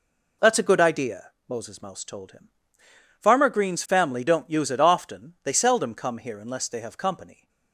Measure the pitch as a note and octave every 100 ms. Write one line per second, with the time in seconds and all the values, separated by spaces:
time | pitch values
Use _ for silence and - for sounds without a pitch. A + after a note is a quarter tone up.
0 | _ _ _ _ A3 A3 - F3+ E3+ D#3+
1 | B2+ F#2 - _ _ B2 G#2+ F#2+ G2+ F#2
2 | - G#2+ F#2+ - _ _ _ _ _ _
3 | _ _ G3+ B3+ C#4 G#3 G3 E3+ - F#3
4 | E3 B2 C#3+ E3 - D#3 C#3+ B2 D#3+ F3
5 | - F#2 B2+ _ C#3+ C3 A#3+ B3 C3+ G#2+
6 | C3 A#2 A#2 G#2 A2 B2+ - A#2 A2 -
7 | F#3+ F3 F2 - _ _ _